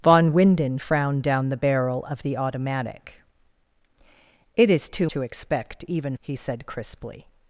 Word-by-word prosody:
Von 165 -1 +7
Winden 170 -8 +4
frowned 140 -1 0
down 135 -1 +1
the 135 - -3
barrel 130 -1 0
of 140 -5 -9
the 140 -2 -3
automatic. 130 -2 -5 1.3
"It 230 -2 +6
is 165 -5 +3
too 175 -5 -1
to 145 -3 -4
expect 125 - -4
even," 160 -6 -4
he 140 -2 -8
said 125 +1 -6
crisply. - - -11
140 Hz, 145 wpm, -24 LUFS, 130-160 Hz, 1.3 s, Von